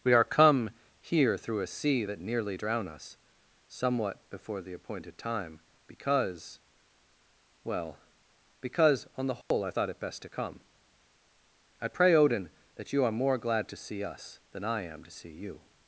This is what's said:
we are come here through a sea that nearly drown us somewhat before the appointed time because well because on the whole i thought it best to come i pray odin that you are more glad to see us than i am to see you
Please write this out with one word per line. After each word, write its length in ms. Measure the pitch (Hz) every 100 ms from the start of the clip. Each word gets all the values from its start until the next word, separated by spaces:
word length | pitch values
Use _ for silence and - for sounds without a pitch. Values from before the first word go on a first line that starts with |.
we 100 | 127
are 100 | 120
come 480 | 113 - 156 135 110 - _ _
here 380 | - 165 127 98
through 240 | - 107
a 60 | 92
sea 380 | - 147 131
that 160 | 101 101
nearly 380 | 101 120 104
drown 340 | 95 107 117 92
us 280 | 73 - - _ _ _ _ _
somewhat 600 | - 127 123 104 - _
before 320 | 95 - 101
the 100 | 90
appointed 460 | 87 - 101 85 -
time 420 | 117 113 85 80 _ _ -
because 760 | - 139 139 104 85 - - _ _ _ _ _ _ _ _ _ _
well 340 | 120 98 82 - _ _ _ _ _ _
because 460 | 127 - 156 131 - -
on 80 | 135
the 80 |
whole 300 | 123 - 120
i 60 | 95
thought 220 | 113 98
it 100 | 90
best 220 | 98 -
to 60 | 90
come 300 | - 107 - _ _ _ _ _ _ _ _ _ _ _ _
i 80 | 113
pray 260 | - 180
odin 360 | 165 147 113 87 _ _ -
that 160 | 104
you 120 | 143
are 80 | 123
more 260 | 110 135 131
glad 300 | 117 110 101
to 60 | 95
see 280 | - 101
us 360 | 98 73 - - _
than 120 | 98
i 180 | 104 113
am 220 | 87 78
to 60 | 85
see 220 | - 85
you 300 | 78 101 76 _ _